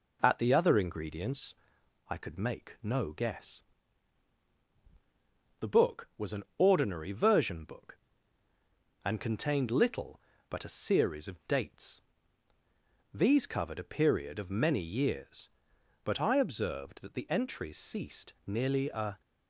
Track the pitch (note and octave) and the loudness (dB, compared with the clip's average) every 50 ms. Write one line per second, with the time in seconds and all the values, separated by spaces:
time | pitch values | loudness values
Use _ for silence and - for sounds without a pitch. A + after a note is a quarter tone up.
0 | _ _ _ _ - B2 - - A#2+ A#2+ B2+ D#3+ F3 F#3 C3+ G#2+ F#2 E2+ - E2 | _ _ _ _ 2 2 4 4 2 4 4 4 6 6 4 6 4 2 -2 -4
1 | D#2+ D#2 D#2 E2 F2+ A#2 C#3 - - - - _ _ _ _ _ _ _ _ _ | -6 -6 -6 -4 -4 -4 -4 -4 -6 -10 -12 _ _ _ _ _ _ _ _ _
2 | _ - E2+ E2+ - - E2 F2 G2+ B2 G#2+ - _ - - _ - G#2 A#2+ C3+ | _ -8 -8 -8 -8 -10 -6 -4 -4 -4 -4 -6 _ -20 -18 _ -6 -2 -2 -2
3 | G2+ D#2 D#2+ - A#2+ A2+ G2 - - - - - _ _ _ _ _ _ _ _ | -2 -4 -4 -4 -4 -4 -4 -6 -12 -14 -16 -16 _ _ _ _ _ _ _ _
4 | _ _ _ _ _ _ _ _ _ _ _ _ _ _ _ _ _ - - - | _ _ _ _ _ _ _ _ _ _ _ _ _ _ _ _ _ -20 -20 -20
5 | _ _ _ _ _ _ _ _ _ _ _ _ A2+ G#2 G#2+ A3+ F3 - - - | _ _ _ _ _ _ _ _ _ _ _ _ -6 4 6 6 6 6 2 -8
6 | - _ _ - G#2+ F#2 G#2 G#2 - _ _ - F3+ G3 F#3+ D3+ C3+ G#2 F2+ D#2+ | -18 _ _ -6 -6 -4 -4 -6 -8 _ _ 4 6 6 6 6 4 0 0 -4
7 | D#2 F#2 G2+ A2 E3+ A3 A3 F3 - - F2+ E2 D#2 - - - _ - - _ | -4 -6 -2 2 4 6 6 6 4 2 -4 -6 -8 -12 -14 -16 _ -20 -20 _
8 | _ _ _ _ _ _ _ _ _ _ _ _ _ _ _ _ _ _ _ _ | _ _ _ _ _ _ _ _ _ _ _ _ _ _ _ _ _ _ _ _
9 | _ G2 A2 G#2+ - A#2 A2 G#2 - D3 D3 C#3+ C3 A2 A#2 C3+ C#3+ D#3 - - | _ -2 -2 -2 -2 -2 -2 -2 0 0 0 0 0 0 2 2 2 2 0 -6
10 | C#2 C2 - _ _ _ _ _ _ _ - - - - - - - - G3+ E3 | -8 -8 -12 _ _ _ _ _ _ _ -8 -8 -8 -8 -6 -6 0 2 2 2
11 | B2 F#2 D#2 D2+ D2+ G2+ F2+ - _ - C#3+ C3+ A#2 G#2+ _ - - - - - | 2 2 -2 -6 -10 -10 -12 -12 _ -2 -2 -2 -2 -4 _ -14 -14 -14 -14 -16
12 | _ _ _ _ _ _ _ _ _ _ _ _ _ _ _ _ _ _ _ _ | _ _ _ _ _ _ _ _ _ _ _ _ _ _ _ _ _ _ _ _
13 | _ _ - G2+ D#3 B3 C#4+ C#4 - - - G2+ E2+ D#2 D#2 - - _ - - | _ _ 0 2 4 6 6 4 2 0 -2 -2 -2 -2 -4 -8 -8 _ 0 2
14 | D#3 D#3 A#2+ E2 C#2+ C#2+ D2+ G2+ G2 F2 F#2+ G#2 C3+ E3 D3+ G#2 E2+ E2 F#2 B2 | 4 4 4 2 -2 -4 -6 -8 -6 -2 0 0 2 2 2 0 -2 -2 -2 0
15 | C#3+ B2 D#2+ C2+ D2 _ - - - _ _ _ _ _ _ _ _ _ _ _ | 0 0 0 -2 -8 _ -16 -16 -16 _ _ _ _ _ _ _ _ _ _ _
16 | _ G#2+ G#2 - D3 G3 B3+ C#4+ B3+ F#3 G#2+ - G#2+ F2 C#2+ C#2 C#2 C#2 - - | _ -4 -2 0 0 2 2 2 2 0 0 -2 -2 -2 -2 -4 -8 -10 -14 -14
17 | - D#2+ _ B2+ - - D#3 G#3+ B3+ B3+ - - F2+ D#2 D2+ - - - - G#3+ | -14 -8 _ -8 -4 -2 0 0 0 -2 -6 -8 -8 -8 -6 -8 -8 -6 -4 -6
18 | B2+ - - - - - _ _ _ - G2+ A#2 C3 C3+ C#3 C3+ C3+ C#3 - A2 | -6 -6 -8 -10 -10 -12 _ _ _ -4 -2 0 0 2 0 0 0 -2 -2 -4
19 | G#2+ G#2 G2+ _ _ _ _ _ _ | -4 -4 -6 _ _ _ _ _ _